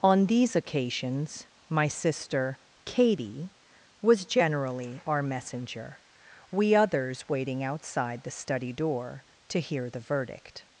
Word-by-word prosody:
On 190 Hz, 0 st, +8 dB
these 230 Hz, +1 st, +4 dB
occasions 135 Hz, -2 st, -2 dB, 0.2 s
my 155 Hz, -2 st, +3 dB
sister 140 Hz, -4 st, -1 dB, 0.3 s
"Katie" 185 Hz, -, +1 dB, 0.5 s
was 220 Hz, -3 st, +6 dB
generally 135 Hz, -, +1 dB
our 150 Hz, -2 st, +1 dB
messenger, 125 Hz, -4 st, -7 dB, 0.5 s
we 210 Hz, +3 st, +4 dB
others 145 Hz, -14 st, +3 dB
waiting 135 Hz, -2 st, -2 dB
outside 125 Hz, -4 st, -4 dB
the -, -, -8 dB
study 125 Hz, -3 st, -4 dB
door 130 Hz, -2 st, -3 dB, 0.3 s
to 185 Hz, -, 0 dB
hear 130 Hz, -5 st, -4 dB
the 125 Hz, -, -8 dB
verdict. 130 Hz, +1 st, -5 dB
140 Hz, 115 wpm, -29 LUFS, 125-175 Hz, 0.5 s, On